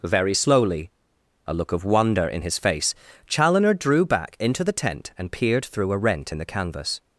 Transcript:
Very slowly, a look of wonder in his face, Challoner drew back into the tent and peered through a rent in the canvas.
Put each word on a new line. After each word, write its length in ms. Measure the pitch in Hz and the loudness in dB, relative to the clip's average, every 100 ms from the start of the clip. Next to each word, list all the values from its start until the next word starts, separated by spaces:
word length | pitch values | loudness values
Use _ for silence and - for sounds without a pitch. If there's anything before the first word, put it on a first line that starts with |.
Very 320 | - 101 95 | 0 0 2
slowly, 580 | 98 - 135 107 82 85 _ _ _ _ _ - | 0 4 4 4 -2 -8 _ _ _ _ _ -6
a 60 | |
look 200 | 82 85 | -4 -2
of 100 | 87 | -2
wonder 440 | 95 107 113 98 85 | 2 4 4 2 0
in 160 | 82 | -2
his 180 | 85 - | -6 -2
face, 340 | 101 76 - - - - | -2 0 -4 -6 -18 -20
Challoner 480 | _ - 156 190 208 | _ 0 4 4 4
drew 320 | 196 139 147 | 2 2 2
back 300 | 180 98 78 - | 2 0 -2 -4
into 260 | 117 127 | -2 0
the 80 | 185 | -2
tent 380 | - 120 76 - - | -2 -4 -6 -12 -10
and 140 | 90 | -10
peered 340 | - 117 123 | -2 0 0
through 260 | - - 95 | -2 -4 -2
a 60 | 98 | 0
rent 360 | 110 82 69 | 0 -2 -6
in 60 | 78 | -8
the 80 | |
canvas. 560 | 80 104 90 76 - - _ | -6 -6 -6 -6 -8 -10 _